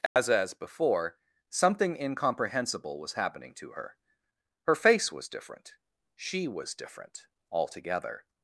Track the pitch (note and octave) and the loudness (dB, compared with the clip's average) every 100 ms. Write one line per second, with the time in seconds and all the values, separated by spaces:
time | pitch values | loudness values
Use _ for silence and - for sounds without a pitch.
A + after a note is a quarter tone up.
0 | - B2+ A#2+ A2 F#2+ - F2 - D#3 F#2 | 2 2 4 2 2 -6 -14 0 2 2
1 | E2+ _ _ _ _ - F3+ G3+ F#3+ D#3 | 0 _ _ _ _ 2 4 4 0 0
2 | C#3 C3+ C#3 A#2+ G#2+ B2+ A#2+ G#2 D#2 D2 | -4 0 0 0 -2 0 -2 -6 -8 -8
3 | D2+ - F#2+ D2 B1+ - C2+ - - - | -6 -2 -4 -4 -16 -14 -14 -12 -12 -16
4 | _ _ _ _ _ _ - D#3 A3 A#3 | _ _ _ _ _ _ 2 6 8 6
5 | - D2 - - - - - - _ _ | 2 -6 -10 -12 -12 -18 -18 -20 _ _
6 | _ _ - F#3 E3 F2+ - - - - | _ _ -6 -2 -2 -4 -8 -10 -12 -14
7 | - - - _ _ E2+ D#2+ E2+ D#2+ F2+ | -16 -20 -20 _ _ -2 -2 -4 -4 -2
8 | A1+ - _ _ | -4 -10 _ _